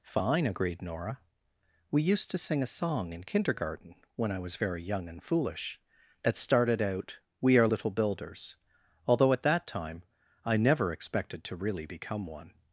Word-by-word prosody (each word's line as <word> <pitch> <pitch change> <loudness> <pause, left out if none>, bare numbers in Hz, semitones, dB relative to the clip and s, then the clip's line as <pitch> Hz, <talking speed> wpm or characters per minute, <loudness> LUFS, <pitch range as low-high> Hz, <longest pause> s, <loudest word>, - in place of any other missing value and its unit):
"Fine," 155 +2 +1
agreed 90 -4 -3
Nora. 85 -1 -7 0.7
"We 145 - +4
used 195 +5 +2
to 185 - +2
sing 155 -5 +2
a - - -2
song 145 - 0
in 85 +1 -11
kindergarten 205 - -2 0.2
when 110 -3 -1
I 95 - -4
was 90 0 0
very 95 -7 -2
young 95 0 -4
and 85 0 -14
foolish 165 -6 -2 0.4
it - - +2
started 120 -2 +5
out, 95 -2 -3 0.2
'We 130 0 +7
are 115 -1 +8
little 110 0 +1
builders,' 100 -1 -2 0.5
although 130 +2 +6
at 125 - 0
that 170 +4 +2
time 85 -2 -6 0.4
I 115 -1 +2
never 110 - +4
expected - - -3
to - - -6
really 95 -6 -4
become 100 +4 -7
one." 75 -2 -14
110 Hz, 170 wpm, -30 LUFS, 90-130 Hz, 0.7 s, are